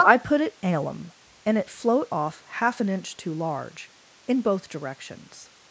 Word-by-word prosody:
I 235 - +12
put 295 +4 +2
it 310 - -1
alum, 175 0 -2 0.3
and 215 +1 +4
it 200 - -1
float 235 +3 +2
off 150 +1 -3
half 240 +1 0
an 225 -4 +1
inch 190 -1 -4
too 170 -4 -6
large 155 -3 -5 0.4
in 255 0 +3
both 200 -5 0
directions. 135 -4 -11
195 Hz, 170 wpm, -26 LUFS, 160-235 Hz, 0.4 s, I